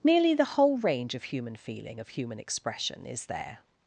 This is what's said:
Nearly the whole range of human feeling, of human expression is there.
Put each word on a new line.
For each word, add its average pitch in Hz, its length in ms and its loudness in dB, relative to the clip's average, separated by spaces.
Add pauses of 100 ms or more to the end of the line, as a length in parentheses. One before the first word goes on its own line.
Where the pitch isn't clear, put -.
Nearly 339 300 6
the 294 120 4
whole 277 340 4
range 135 360 0
of 123 100 -6
human 120 320 -6
feeling, 110 440 -10
of 110 100 -12
human 117 280 -6
expression - 680 -8
is 123 200 -10
there. 139 340 -10 (260)